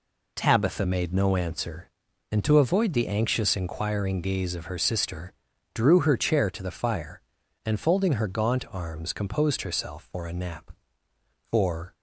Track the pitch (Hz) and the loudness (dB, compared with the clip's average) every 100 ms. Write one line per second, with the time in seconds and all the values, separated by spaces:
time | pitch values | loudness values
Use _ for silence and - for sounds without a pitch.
0 | _ _ _ - 151 120 101 - 95 92 | _ _ _ -2 4 4 4 0 0 0
1 | 87 92 98 92 85 78 - 80 - _ | 0 2 2 2 0 -4 -8 -10 -14 _
2 | _ _ _ 107 - 151 127 190 226 127 | _ _ _ -2 4 4 6 2 2 0
3 | - 101 113 - 101 - 90 - 104 104 | 0 0 0 0 0 -2 -4 -4 -2 0
4 | 98 92 90 95 90 85 82 90 - 113 | 0 -2 0 -2 -2 -4 -6 -2 0 0
5 | - 80 87 _ _ _ _ - 120 175 | -2 -6 -12 _ _ _ _ 2 4 6
6 | 143 135 - 156 101 - 92 - 120 101 | 4 2 2 2 2 -2 -8 -4 -2 -2
7 | 78 90 _ _ _ _ - 107 - 190 | -6 -14 _ _ _ _ -2 0 2 2
8 | 190 113 107 95 110 127 - 95 82 80 | 2 2 0 0 0 0 -2 -6 -6 -6
9 | 82 - 101 - 151 - 90 - 76 73 | -6 -4 -2 0 0 0 -4 -6 -6 -12
10 | - 90 85 87 90 82 - - _ _ | -10 -8 -4 -4 -4 -6 -14 -20 _ _
11 | _ _ _ _ _ 117 95 82 87 _ | _ _ _ _ _ 0 0 -2 -8 _